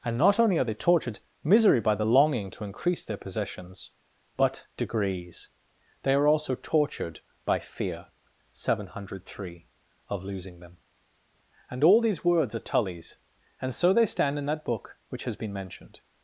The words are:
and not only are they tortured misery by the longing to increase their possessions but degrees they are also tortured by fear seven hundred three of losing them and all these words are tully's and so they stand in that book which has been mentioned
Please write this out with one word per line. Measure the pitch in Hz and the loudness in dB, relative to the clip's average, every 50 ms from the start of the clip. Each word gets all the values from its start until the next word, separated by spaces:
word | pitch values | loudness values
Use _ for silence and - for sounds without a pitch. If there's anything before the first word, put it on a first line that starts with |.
| - | -2
and | 123 117 | -2 0
not | 117 147 196 202 - | 4 4 4 4 4
only | 233 214 185 | 2 4 4
are | 156 127 | 2 2
they | 113 107 | 0 -2
tortured | - - 175 175 160 - 123 107 - _ _ _ _ - | 0 2 4 4 4 2 -2 -8 -8 _ _ _ _ 2
misery | 143 185 233 220 208 151 120 | 4 4 6 6 6 4 4
by | 107 107 104 | 4 2 2
the | 98 107 | 2 2
longing | 110 120 131 147 156 143 113 98 95 | 4 6 6 6 4 2 -2 -4 -6
to | - - 107 | -8 -8 -8
increase | 101 95 - - 175 180 - - | -8 -8 -2 -2 0 0 0 -2
their | - 104 98 | -6 -6 -6
possessions | - 98 92 113 101 - - - 90 90 95 - - - _ _ _ _ _ _ _ _ _ | -6 -6 -4 -2 -4 -4 -6 -12 -12 -12 -12 -14 -14 -16 _ _ _ _ _ _ _ _ _
but | - 135 131 - - - _ _ | 0 0 0 0 -6 -18 _ _
degrees | - 123 - - 113 101 98 95 90 87 90 85 - - - _ _ _ _ _ _ _ _ _ _ - | -6 -4 -2 0 0 0 0 -2 -4 -6 -10 -14 -14 -16 -16 _ _ _ _ _ _ _ _ _ _ 0
they | 135 135 | 0 2
are | 139 147 | 4 4
also | 147 156 160 - - 131 | 2 2 2 0 -4 -4
tortured | - - - - 156 147 - - - 92 82 82 - _ _ _ _ _ | -6 -4 0 0 0 0 0 -2 -6 -6 -6 -6 -12 _ _ _ _ _
by | - 98 90 | -2 -2 -2
fear | - - - - 110 92 85 - - _ _ _ _ _ _ _ _ _ | -2 -10 -6 -4 -2 -2 -2 -6 -10 _ _ _ _ _ _ _ _ _
seven | _ - - - 113 101 104 | _ -6 -2 -2 -2 -2 -4
hundred | 90 - 107 101 92 98 95 - | -8 -8 -10 -8 -8 -8 -10 -10
three | - - - 98 90 87 85 _ _ _ _ _ _ _ _ _ _ | -12 -10 -8 -8 -8 -10 -12 _ _ _ _ _ _ _ _ _ _
of | 104 92 | -6 -6
losing | 95 98 98 95 87 92 87 85 | -4 -6 -6 -6 -8 -10 -12 -14
them | 87 87 90 _ _ _ _ _ _ _ _ _ _ _ _ _ _ _ _ _ _ _ | -16 -18 -18 _ _ _ _ _ _ _ _ _ _ _ _ _ _ _ _ _ _ _
and | 131 127 | -2 2
all | 135 170 202 233 | 4 6 6 6
these | 220 226 190 143 - | 4 2 -2 0 2
words | 175 175 170 143 110 - | 2 2 2 2 0 -4
are | 110 - | -8 -6
tully's | - - 127 107 95 87 85 82 - - _ _ _ _ _ _ _ _ _ | 0 0 0 0 0 -6 -8 -10 -14 -16 _ _ _ _ _ _ _ _ _
and | - 131 123 | -6 -2 0
so | - - 180 190 | 2 2 4 4
they | 233 233 | 4 2
stand | - - - 156 139 143 | 2 0 0 0 0 0
in | 147 143 | -2 -2
that | 143 156 151 _ | -4 -4 -4 _
book | - 120 107 - - - _ _ _ | -4 -4 -4 -4 -14 -20 _ _ _
which | - - - | -10 -6 -4
has | 127 110 | -6 -4
been | - 117 104 | -4 -6 -6
mentioned | 101 98 95 95 - - 87 - - - _ _ _ _ | -4 -6 -6 -8 -12 -16 -16 -20 -20 -20 _ _ _ _